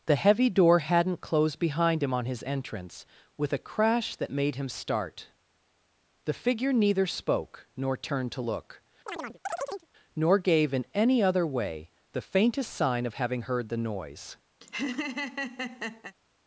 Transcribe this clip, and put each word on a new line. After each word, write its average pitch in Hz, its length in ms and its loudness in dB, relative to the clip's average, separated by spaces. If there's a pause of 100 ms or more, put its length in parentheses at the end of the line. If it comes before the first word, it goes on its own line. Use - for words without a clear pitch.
The 151 100 6
heavy 208 340 4
door 175 300 8
hadn't 175 420 2
closed 156 380 2
behind 165 420 2
him 131 120 0
on 123 120 0
his 123 180 -4
entrance, 120 600 -6 (320)
with 147 160 0
a 180 40 0
crash 220 580 0
that - 160 -4
made 143 240 0
him 135 120 -4
start. 107 600 -4 (1000)
The 151 80 0
figure 247 400 0
neither 202 340 4
spoke, - 600 -4 (100)
nor 135 200 -2
turned 127 360 -4
to 131 80 -6
look, 113 420 -6 (1300)
nor 165 220 4
gave 156 360 2
in 127 200 -2
any 233 280 4
other 180 240 2
way 95 440 -4 (220)
the 127 100 -4
faintest 226 540 0
sign 123 320 0
of 117 100 -4
having 123 280 -2
heard 123 280 -2
the 113 80 -2
noise. 98 600 -6 (2000)